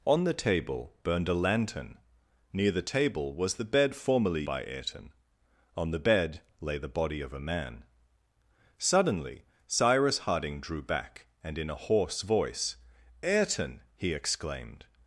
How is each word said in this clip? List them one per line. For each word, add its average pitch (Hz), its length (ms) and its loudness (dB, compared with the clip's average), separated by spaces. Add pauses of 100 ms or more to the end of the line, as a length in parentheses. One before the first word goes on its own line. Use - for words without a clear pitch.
On 156 180 4
the 175 100 2
table 69 600 0 (100)
burned 85 260 2
a 87 40 4
lantern. 92 640 0 (540)
Near 98 180 4
the 87 100 0
table 87 520 -2
was 90 220 0
the 117 100 -4
bed 139 300 2
formerly 98 500 2
by 67 180 -4
Ayrton. - 480 -10 (640)
On 82 160 -2
the 82 80 0
bed 87 420 4 (200)
lay 76 160 -2
the 73 100 -6
body 78 320 -2
of 67 140 -8
a 69 60 -8
man. 71 440 -6 (960)
Suddenly 98 680 2 (240)
Cyrus 131 520 4
Harding 73 420 -2
drew 78 200 -6
back, - 440 -6 (180)
and 80 140 -6
in 78 120 -4
a 73 60 -6
hoarse 101 460 0
voice, 92 560 0 (440)
"Ayrton!" 180 600 0 (160)
he 87 160 0
exclaimed. 65 720 -6 (200)